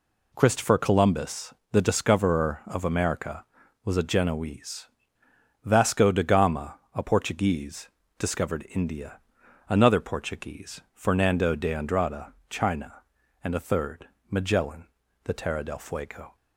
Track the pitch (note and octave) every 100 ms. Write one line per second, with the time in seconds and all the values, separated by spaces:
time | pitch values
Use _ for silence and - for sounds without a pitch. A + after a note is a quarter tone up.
0 | _ _ _ - B2+ - - G#2 - G2
1 | G2 D#2 D2 - - _ _ G#2 F2+ -
2 | - G#2 F#2+ E2 D#2+ D2+ - F#2+ F2 E2+
3 | F2 D2+ - - _ _ _ _ - F2+
4 | E2 G2 F2+ D#2+ D#2+ C#2 - - - _
5 | _ _ _ _ _ _ G2+ A2 A2+ -
6 | G2+ F#2+ E2 G2 F#2+ D2+ C#2+ - _ -
7 | - G#2 - E2+ G2 D#2+ C#2+ - - _
8 | _ _ - - E2+ D#2+ - F#2+ E2+ D2+
9 | C#2 - _ _ _ _ _ G2+ A#2+ G2
10 | - D2+ - - D#2+ D2+ - - _ _
11 | - F#2 F#2+ F2+ F2 D2+ D#2+ D2+ D2+ F#2
12 | E2 C#2+ - _ _ - G#2+ D#2 D2 -
13 | _ _ _ _ F#2 F2 - F2 D2 D#2
14 | - _ _ G2 F#2+ G2+ C#2+ D#2+ - _
15 | _ _ - - F2 D#2 D2 C#2+ - D#2+
16 | D2 - D2+ _ _